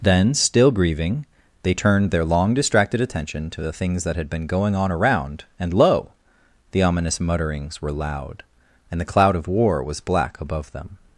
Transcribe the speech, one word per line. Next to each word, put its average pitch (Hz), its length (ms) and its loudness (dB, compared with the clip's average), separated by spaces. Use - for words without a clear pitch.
Then, 95 300 4
still 135 380 4
grieving, 90 560 -2
they 92 140 0
turned 101 340 2
their 82 160 2
long 90 300 2
distracted 113 440 2
attention 80 520 -6
to - 100 -10
the 78 120 -6
things 90 300 -4
that 85 120 -2
had 80 160 -6
been 80 160 -6
going 98 260 0
on 95 180 0
around, 82 520 0
and 87 140 -2
lo! 123 400 2
the 95 100 2
ominous 87 380 0
mutterings 80 640 -4
were 76 100 -4
loud, 76 520 -8
and 85 120 -6
the - 100 -6
cloud 98 240 4
of 85 140 -4
war 92 340 0
was 73 160 -8
black 87 400 -2
above 76 320 -8
them. 76 280 -14